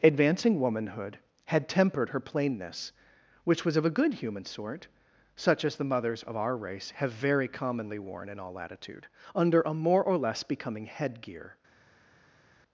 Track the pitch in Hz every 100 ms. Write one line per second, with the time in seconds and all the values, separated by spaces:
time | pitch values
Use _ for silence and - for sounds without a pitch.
0 | 160 143 147 185 233 175 127 110 107 107
1 | 101 104 _ _ - 156 - 190 190 151
2 | 117 135 - 156 143 113 87 - - _
3 | _ _ _ _ - 160 170 156 160 165
4 | 311 202 113 101 95 - 107 156 - _
5 | _ _ _ - - 156 151 - 139 127
6 | 117 110 - 110 110 127 95 95 - -
7 | 139 113 139 143 127 - 131 120 107 104
8 | 98 92 98 101 92 90 85 95 - -
9 | - _ - - 170 165 156 156 160 185
10 | 202 180 117 110 - 139 131 107 110 -
11 | 139 113 110 82 92 - _ _ _ _
12 | _ _ _ _ _ _ _